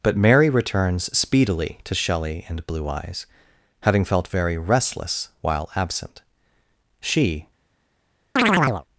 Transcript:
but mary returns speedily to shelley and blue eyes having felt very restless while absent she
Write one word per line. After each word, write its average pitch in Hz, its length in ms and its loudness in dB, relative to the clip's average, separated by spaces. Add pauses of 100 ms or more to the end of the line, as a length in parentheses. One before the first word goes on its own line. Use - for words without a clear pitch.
but 101 140 2
mary 127 320 6
returns 95 680 0
speedily 101 680 0
to - 100 -8
shelley 80 560 -4
and 82 160 -6
blue 78 240 -4
eyes 73 380 -8 (540)
having 101 220 4
felt 90 240 0
very 87 300 -2
restless 85 720 -2 (120)
while 78 340 -2
absent - 480 -6 (760)
she 85 440 -2 (1500)